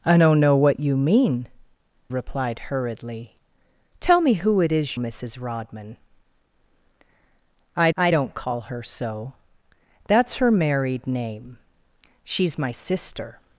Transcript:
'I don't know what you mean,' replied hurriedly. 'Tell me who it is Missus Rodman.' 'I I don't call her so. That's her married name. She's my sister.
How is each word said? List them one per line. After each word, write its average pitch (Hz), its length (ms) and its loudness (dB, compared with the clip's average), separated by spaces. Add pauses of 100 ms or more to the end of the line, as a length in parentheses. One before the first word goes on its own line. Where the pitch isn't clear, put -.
'I 170 140 4
don't 160 220 6
know 147 160 6
what 143 240 4
you 143 180 0
mean,' 143 500 2 (600)
replied 127 520 -6
hurriedly. 120 760 -8 (640)
'Tell 349 220 4
me 277 140 4
who 196 260 2
it 160 100 2
is 156 280 -2
Missus 120 400 -6
Rodman.' 113 600 -10 (1800)
'I 165 200 4
I 175 140 2
don't 143 240 0
call 120 280 -6
her 120 220 -10
so. 113 500 -8 (760)
That's 233 300 2
her 247 140 4
married 139 560 0
name. 120 500 -6 (640)
She's - 360 -2
my 131 140 -4
sister. - 680 -4 (180)